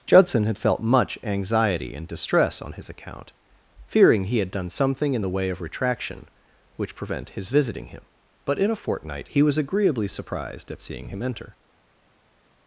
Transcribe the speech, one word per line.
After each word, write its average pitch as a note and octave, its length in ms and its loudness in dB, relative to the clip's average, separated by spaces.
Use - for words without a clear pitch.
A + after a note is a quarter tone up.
Judson E3+ 400 6
had A2 120 0
felt - 240 0
much A#2+ 420 2
anxiety G2 680 0
and D#2 140 -8
distress - 540 0
on - 120 -10
his - 160 -12
account, - 440 -16
fearing C#3+ 400 6
he A2+ 140 0
had F#2+ 120 0
done F#2 180 -4
something C3+ 440 0
in A2+ 100 0
the G2 80 -2
way F#2+ 200 0
of F#2 120 -4
retraction, - 680 -6
which - 200 -6
prevent F2+ 340 -6
his G2 200 -8
visiting B2 380 0
him. - 180 -16
But C#3+ 120 0
in G3+ 140 0
a A3 40 -2
fortnight D2+ 540 -6
he C#3 140 4
was D3 140 2
agreeably D3 500 0
surprised - 640 -8
at D2+ 100 -10
seeing B1+ 280 -10
him F#2+ 120 -8
enter. - 360 -8